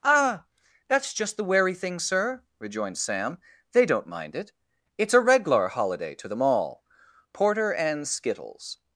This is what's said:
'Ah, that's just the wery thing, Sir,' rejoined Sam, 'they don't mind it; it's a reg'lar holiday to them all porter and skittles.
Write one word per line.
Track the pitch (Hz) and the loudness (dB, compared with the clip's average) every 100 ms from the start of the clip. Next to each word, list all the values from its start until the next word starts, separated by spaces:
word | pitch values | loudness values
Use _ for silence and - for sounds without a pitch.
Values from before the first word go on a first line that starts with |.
'Ah, | 277 294 269 190 _ _ _ _ _ | 4 4 4 -2 _ _ _ _ _
that's | 269 269 | 0 0
just | - 208 - | -6 -4 -4
the | |
wery | 190 190 185 | 2 4 4
thing, | 185 185 175 | 0 -6 -4
Sir,' | - 185 220 262 _ _ | -2 -2 -2 -6 _ _
rejoined | 107 107 101 87 | -8 -4 -4 -4
Sam, | - 98 110 180 _ _ _ | -4 -2 -4 -6 _ _ _
'they | - | 2
don't | 151 113 - | 4 0 -2
mind | 85 78 | -10 -8
it; | 131 202 _ _ _ _ - | -10 -10 _ _ _ _ -6
it's | 214 | 4
a | 247 | 4
reg'lar | 240 262 175 120 95 | 6 2 4 2 2
holiday | 123 98 87 82 | -2 -2 -2 -6
to | 71 - | -10 -10
them | 107 | -2
all | 135 117 76 - _ _ _ _ _ | 2 2 -2 -8 _ _ _ _ _
porter | - 208 208 214 | 0 0 2 -2
and | - 156 151 143 | -2 -2 -2 -4
skittles. | - 123 101 58 - - - _ | -4 -4 -4 -8 -14 -16 -16 _